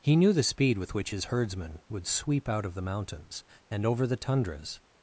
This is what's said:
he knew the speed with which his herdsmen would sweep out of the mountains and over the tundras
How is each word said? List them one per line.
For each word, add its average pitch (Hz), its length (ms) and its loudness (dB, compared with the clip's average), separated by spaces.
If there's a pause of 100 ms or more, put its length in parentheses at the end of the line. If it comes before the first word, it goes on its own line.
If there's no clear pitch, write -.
he 147 120 6
knew 185 180 6
the 160 80 4
speed 123 380 2
with - 160 -6
which 98 160 -2
his 98 160 -4
herdsmen 92 640 -4
would 101 180 -8
sweep - 400 -2
out 107 180 -2
of 90 80 -6
the 92 80 -6
mountains 95 600 -8 (260)
and 101 160 -2
over 120 220 2
the 123 100 0
tundras 92 640 -2 (240)